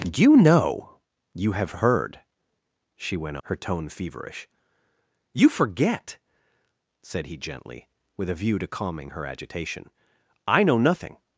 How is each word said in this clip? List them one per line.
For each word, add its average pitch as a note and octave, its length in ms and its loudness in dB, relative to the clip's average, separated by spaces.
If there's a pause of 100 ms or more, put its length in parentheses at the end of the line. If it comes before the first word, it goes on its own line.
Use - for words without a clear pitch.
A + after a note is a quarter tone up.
"You F3+ 320 4
know, D#3 640 4 (360)
you G2 160 -2
have F#2+ 320 -4
heard," G#2 380 0 (760)
she - 200 -8
went D2+ 280 -8
her F2+ 140 -6
tone E2 320 -6
feverish. - 600 -12 (840)
"You G3+ 180 6
forget! C#3+ 680 -2 (840)
said D#2 240 -8
he D2+ 100 -14
gently, C2 520 -14 (280)
with F#2 120 -6
a E2+ 100 -6
view G#2 200 -2
to D#2+ 100 -6
calming D#2+ 420 -8
her D2 160 -10
agitation. - 640 -12 (560)
"I D#3 160 4
know C#3 160 4
nothing. D3 380 0 (200)